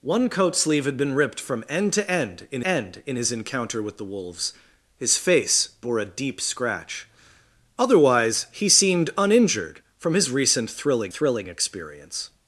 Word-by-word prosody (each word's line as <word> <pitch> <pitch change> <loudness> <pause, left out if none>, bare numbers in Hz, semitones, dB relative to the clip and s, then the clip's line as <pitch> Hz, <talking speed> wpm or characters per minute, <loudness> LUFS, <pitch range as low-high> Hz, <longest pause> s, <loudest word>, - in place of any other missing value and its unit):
One 245 +2 0
coat 185 -4 0
sleeve 150 -3 +2
had 140 -2 -3
been 140 0 -2
ripped 145 0 0
from 125 -5 -6
end 190 +6 -1
to 210 -2 0
end 160 - -3
in 130 -3 -7
end 185 -2 -3
in 130 -3 -6
his 120 0 0
encounter 115 -1 -6
with 105 -1 -10
the 105 - -11
wolves, 90 -3 -7 0.4
his - - +4
face - - +3
bore 120 -1 -3
a 105 - -4
deep 125 +8 -8
scratch. - - -5 0.7
Otherwise 120 - +4
he 205 - -3
seemed 185 -3 +6
uninjured 210 +2 +2 0.2
from 170 - -2
his 195 -8 +2
recent 130 -4 +2
thrilling 115 -10 -3
thrilling 105 -1 -3
experience. 75 -4 -6
135 Hz, 165 wpm, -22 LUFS, 110-180 Hz, 0.7 s, seemed